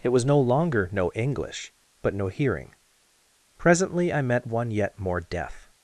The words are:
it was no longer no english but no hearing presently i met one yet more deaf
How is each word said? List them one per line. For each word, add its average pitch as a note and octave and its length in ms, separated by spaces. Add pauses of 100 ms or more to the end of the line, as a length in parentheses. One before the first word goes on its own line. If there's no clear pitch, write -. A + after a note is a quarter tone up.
it B2+ 60
was B2 160
no C#3+ 140
longer B2+ 520
no F#2 200
english - 640 (260)
but G2 140
no G2 140
hearing G2 440 (840)
presently F3 520
i C#3+ 120
met B2 240
one A#2 260
yet G#2 260
more F2+ 220
deaf - 500 (140)